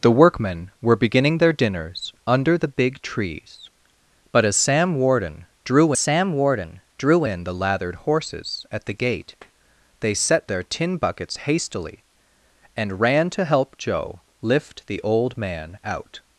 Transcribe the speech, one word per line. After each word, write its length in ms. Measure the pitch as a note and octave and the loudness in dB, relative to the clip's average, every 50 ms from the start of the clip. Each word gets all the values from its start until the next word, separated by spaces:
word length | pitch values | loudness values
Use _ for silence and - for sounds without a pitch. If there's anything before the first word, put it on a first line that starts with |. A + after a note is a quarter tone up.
The 100 | - A#2+ | 6 6
workmen 600 | A2+ B2+ D#3+ F3 - - A2+ F#2+ F2 E2+ F2 F#2 _ _ | 8 8 6 6 6 2 -6 -6 -6 -8 -10 -14 _ _
were 140 | - A#2 A#2 | 2 2 2
beginning 420 | G#2 A#2+ G#2+ - B2+ C3+ D3 E3 | 4 2 2 2 2 2 2 2
their 160 | D#3+ E3+ E3 D#3 | 2 2 2 2
dinners 580 | - B2+ G#2+ F#2+ E2+ D#2 E2 F2+ - - - _ _ _ | 2 0 -2 0 -4 -8 -8 -12 -14 -16 -16 _ _ _
under 320 | A#2 B2 C3+ C3 D#3+ E3+ | 0 0 2 2 2 0
the 100 | E3+ - | 0 -2
big 360 | C#3+ - - B2+ C3 C3+ - - | -4 -2 0 0 0 -2 -6 -12
trees, 680 | - - B2+ G#2 F2 D#2 D#2+ _ - - - - - _ _ _ _ _ _ _ _ _ _ _ _ | -8 -6 -4 -4 -4 -6 -10 _ -20 -20 -20 -20 -20 _ _ _ _ _ _ _ _ _ _ _ _
but 120 | - A#2+ G#2+ | 2 4 4
as 120 | G#2 G2 | 4 2
Sam 400 | - - - C#3 D3+ F3 F#3 E3 | 0 0 2 2 2 2 0 0
Warden 500 | C3+ B2+ C3 C3 A#2+ F#2+ D#2+ D2+ E2 F2 _ _ _ _ | 0 2 2 2 0 0 -4 -8 -14 -20 _ _ _ _
drew 280 | - B2 C#3+ D#3+ D#3+ C3+ | 2 4 6 6 6 4
Sam 380 | A#2 - D3+ D3 E3+ F#3+ G3 | 0 0 0 0 0 0 0
Warden 460 | D#3+ C#3 C#3 C#3 C3+ G#2+ F2 E2 - F#2+ _ _ _ - | 0 0 2 0 0 0 -4 -10 -12 -20 _ _ _ -2
drew 260 | C3+ C#3 E3 F3 D3+ | 2 4 4 4 2
in 200 | A2+ G2 F2 F2 | 0 -4 -4 -6
the 100 | F2+ F2+ | -6 -4
lathered 400 | F2+ F#2+ F#2+ G2 F#2 F#2 F2 F2 | -2 0 0 0 -2 -2 -6 -8
horses 720 | - - D3+ D3+ D#3+ D3+ - - D#2+ - - - - - _ | -6 -2 -2 -2 -2 -2 -6 -12 -12 -10 -10 -12 -12 -12 _
at 140 | - G#2+ _ | -10 -8 _
the 80 | - A2 | -8 -6
gate, 420 | - B2 B2 A2+ D#2 - - - _ - _ _ _ _ _ _ _ _ _ _ _ | -4 -2 -2 -2 -4 -8 -16 -20 _ -20 _ _ _ _ _ _ _ _ _ _ _
they 160 | - G#2+ G#2 | -2 -2 0
set 340 | - - - D#3+ D#3 _ | 0 2 2 2 0 _
their 160 | - G#2 F2+ | -4 -6 -6
tin 340 | F2+ _ - - D#3+ F3 F#3 | -4 _ -6 -4 -2 -2 -2
buckets 380 | E3 - F2 F2 - F#2 - - | -2 -2 -4 -4 -6 -10 -10 -10
hastily 720 | - - C#3 D3+ E3+ - - - G#2 E2 D#2+ - _ _ _ _ _ _ _ _ _ _ _ _ _ _ _ _ | -8 -2 -2 -2 -2 -2 -6 -8 -10 -10 -10 -14 _ _ _ _ _ _ _ _ _ _ _ _ _ _ _ _
and 240 | - A2 G2+ F#2+ F#2 | -6 -6 -4 0 2
ran 280 | A2+ A#2+ C3+ D3+ E3 F3+ | 2 4 4 4 2 2
to 120 | - - | -2 -4
help 340 | F#3 D3 D#3 C3+ C3 _ - | 0 2 2 2 2 _ -6
Joe 440 | - - A#2+ F#2+ D#2+ - - - - _ _ _ _ | -10 -6 -4 -2 -2 -4 -6 -10 -16 _ _ _ _
lift 460 | - A2 B2+ D3+ - - - - _ | 0 0 0 0 0 -4 -20 -20 _
the 140 | - G#2 - | -8 -8 -4
old 360 | - G#2+ A2 A2+ A#2+ B2+ B2 | 0 0 2 2 0 0 -4
man 420 | A#2+ G#2+ F#2 F2 D#2+ D#2 E2+ F#2 - | -6 -6 -6 -6 -8 -10 -12 -16 -12
out. 380 | - G#2+ F2+ D2+ - _ - - _ _ _ | -8 -8 -6 -6 -8 _ -20 -20 _ _ _